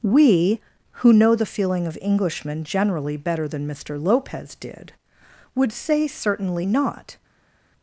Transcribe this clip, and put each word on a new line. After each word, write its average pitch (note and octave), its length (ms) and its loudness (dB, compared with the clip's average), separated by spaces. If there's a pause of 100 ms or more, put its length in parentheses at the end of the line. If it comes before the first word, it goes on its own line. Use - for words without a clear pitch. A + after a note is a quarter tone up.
We, G#3+ 560 4 (300)
who - 240 4
know A3 220 6
the A3 100 -2
feeling F#3 400 -2
of D#3+ 160 -6
Englishmen F3+ 640 -2
generally D#3 540 -2
better D#3+ 300 -4
than D3 200 -6
Mister D3 320 -10
Lopez D#3+ 560 -2
did, - 380 -16 (600)
would B3+ 180 0
say D4+ 360 -2
certainly F#3+ 600 -4
not. A#3+ 520 -4 (640)